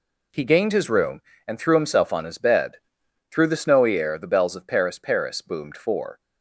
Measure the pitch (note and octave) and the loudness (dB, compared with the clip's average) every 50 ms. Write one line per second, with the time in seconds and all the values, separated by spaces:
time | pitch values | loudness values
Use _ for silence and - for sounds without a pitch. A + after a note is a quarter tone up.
0 | _ _ _ _ _ _ _ - C3+ A2+ D#3 F3 G#3 A3 F#3+ G#3 E3 G#2+ A2+ G2+ | _ _ _ _ _ _ _ -8 2 4 4 4 4 2 0 0 0 2 2 2
1 | D#2+ C2+ C2+ - _ _ _ _ _ - A2 - - D#3+ D#3+ D#3+ D3+ - - G2+ | 2 0 -4 -12 _ _ _ _ _ -12 -10 -6 0 2 2 2 2 2 2 0
2 | F2 - F#2+ E2 D#2 E2 E2 - - A#2+ A#2 F2 C2 B1+ - - _ _ _ _ | 2 2 -2 -6 -6 -8 -12 -2 0 2 2 2 0 -2 -10 -20 _ _ _ _
3 | _ _ _ _ _ _ - D#3 E3 D#3+ D#3+ D#3 - D#3 C#3+ C3+ B2 A2+ G2+ F2 | _ _ _ _ _ _ 0 0 0 2 0 -4 2 2 4 4 4 4 2 0
4 | D2+ D2+ D#2 E2 F#2 F2+ G2+ F#2+ F2+ F2+ F2 F2+ _ - B2+ G#2+ F#2 F2+ - - | -2 -4 -6 -8 -4 0 0 0 0 0 -4 -10 _ -4 -2 -2 -2 -2 -4 -8
5 | _ - A#2+ F#2+ D2 B1 - - - _ F2 D#2+ D2 D2+ D2+ - - A2+ G#2 D#2+ | _ -4 -2 -2 -2 -4 -8 -12 -10 _ -8 -8 -8 -12 -16 -10 -6 -6 -4 -4
6 | B1 - - _ _ _ _ _ | -6 -10 -14 _ _ _ _ _